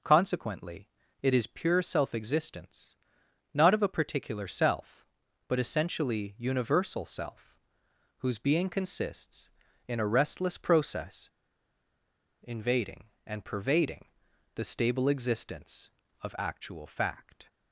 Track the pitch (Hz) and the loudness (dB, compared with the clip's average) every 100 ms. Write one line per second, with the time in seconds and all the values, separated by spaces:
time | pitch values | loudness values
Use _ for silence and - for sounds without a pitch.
0 | - 156 196 - 110 95 87 85 - _ | 8 6 6 -2 -4 -8 -10 -12 -16 _
1 | _ _ 135 127 110 - 170 175 170 160 | _ _ 2 2 2 -2 0 0 2 0
2 | 135 117 110 151 - 87 90 - - - | 0 -2 -2 -2 -2 -8 -12 -12 -12 -18
3 | _ _ _ _ _ 139 165 208 208 - | _ _ _ _ _ 4 4 6 0 0
4 | 151 143 - 104 98 - 156 90 - - | -2 -2 -4 -6 -4 2 2 2 -6 -20
5 | _ _ _ _ _ 127 123 156 170 - | _ _ _ _ _ -2 2 0 0 -2
6 | 135 110 101 104 120 127 117 156 196 - | -2 -2 -4 -6 -2 -2 2 0 0 -6
7 | 87 - 78 - - _ _ _ _ _ | -6 -6 -8 -10 -20 _ _ _ _ _
8 | _ _ 127 120 139 160 185 - 190 - | _ _ -4 -2 2 2 0 -2 -2 -2
9 | 85 - - - - _ _ _ - 117 | -4 -4 -10 -10 -12 _ _ _ -6 -2
10 | 104 120 147 - 185 - - 165 151 92 | 2 2 2 0 -4 -4 4 4 4 -6
11 | - - - _ _ _ _ _ _ _ | -6 -6 -8 _ _ _ _ _ _ _
12 | _ _ _ _ - 117 110 127 98 - | _ _ _ _ -10 -4 0 0 0 -10
13 | - _ - 107 - 104 107 160 151 - | -20 _ -8 -8 -4 -4 2 2 2 -4
14 | - _ _ _ _ - 113 - 120 123 | -16 _ _ _ _ -4 -2 2 2 4
15 | 131 143 123 113 - 80 - - - _ | 2 2 0 -2 -2 -8 -8 -6 -8 _
16 | _ _ 101 - 95 - - 85 76 - | _ _ -8 -4 -4 -6 -12 -12 -12 -2
17 | 101 - _ _ - _ _ | -2 -4 _ _ -20 _ _